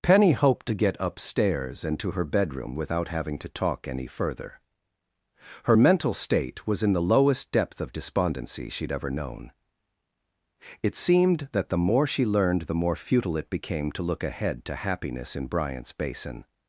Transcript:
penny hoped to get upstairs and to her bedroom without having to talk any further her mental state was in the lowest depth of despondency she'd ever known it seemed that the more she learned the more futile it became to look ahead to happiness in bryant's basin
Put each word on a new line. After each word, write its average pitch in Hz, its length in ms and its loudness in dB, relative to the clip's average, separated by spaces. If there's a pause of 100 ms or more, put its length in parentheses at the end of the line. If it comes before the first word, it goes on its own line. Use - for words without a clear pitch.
penny 196 300 6
hoped 131 340 2
to 113 80 -2
get 98 260 2
upstairs 85 840 -2
and 78 140 -2
to 92 120 -4
her 87 120 -2
bedroom 69 520 -2
without 82 340 -4
having 76 300 -4
to - 100 -10
talk - 380 -4
any 65 200 -6
further 67 520 -6 (1040)
her 113 120 6
mental 139 380 6
state - 520 -2
was 107 160 -2
in 104 120 2
the 87 80 2
lowest 131 500 2
depth - 300 0
of 69 100 -6
despondency 67 800 -4
she'd 73 220 -6
ever 71 180 -4
known 60 420 -6 (1300)
it 104 140 0
seemed 180 560 4
that 95 180 -2
the 87 80 2
more 107 280 4
she 135 200 0
learned 92 360 2
the 82 120 -4
more 85 220 0
futile 104 400 0
it 78 140 -4
became 76 420 -4
to - 100 -8
look 85 220 -2
ahead 73 420 -4
to 69 100 -6
happiness 69 600 -6
in 67 120 -6
bryant's 69 440 -4
basin 64 540 -8 (220)